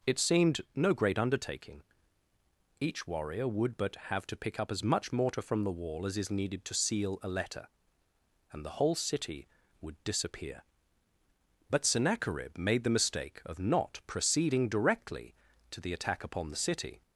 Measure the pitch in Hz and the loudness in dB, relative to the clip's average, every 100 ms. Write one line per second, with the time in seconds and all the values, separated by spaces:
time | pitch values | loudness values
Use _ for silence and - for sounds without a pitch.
0 | - 127 - 170 170 - - - 175 139 | 0 0 4 6 6 4 -4 0 2 4
1 | 104 95 120 135 - 69 - 71 - _ | 4 4 2 0 -2 -8 -10 -18 -20 _
2 | _ _ _ _ _ _ _ _ 151 - | _ _ _ _ _ _ _ _ -4 -4
3 | - 82 76 90 131 104 120 117 98 - | -4 -4 -2 -2 -2 2 0 2 -2 -2
4 | - 98 - 107 110 - 104 104 107 180 | -2 -2 -2 -6 -4 -4 -2 0 2 2
5 | - 123 127 - - 110 101 85 85 78 | 0 0 0 -2 -2 0 0 -2 -6 -4
6 | 98 101 95 98 98 95 - 110 - 107 | -2 -2 -2 -2 -2 -4 -4 -2 0 0
7 | 101 95 98 92 - - - _ _ _ | 0 -2 -4 -4 -4 -8 -14 _ _ _
8 | _ _ _ _ _ 76 76 - 147 170 | _ _ _ _ _ -10 -10 2 2 2
9 | - 143 - 73 - _ _ _ 80 78 | -2 -2 -4 -10 -12 _ _ _ -12 -6
10 | - - 85 - 78 - _ _ _ _ | -4 -2 -4 -6 -10 -10 _ _ _ _
11 | _ _ _ _ _ _ _ 143 - 117 | _ _ _ _ _ _ _ 2 4 4
12 | 147 226 - 76 64 - 90 120 117 113 | 4 2 0 -2 -6 -2 2 4 4 4
13 | - 82 69 - - 82 95 165 - - | 4 0 -6 -10 -12 -4 2 2 0 -10
14 | - - - 151 165 131 123 107 131 226 | -8 -2 2 2 4 4 2 4 2 2
15 | - 65 60 _ _ _ _ - 87 87 | -4 -10 -10 _ _ _ _ -8 -4 -2
16 | - 92 90 92 80 76 - 175 65 - | -2 -2 -4 -6 -4 -4 -2 -2 -6 -12
17 | _ | _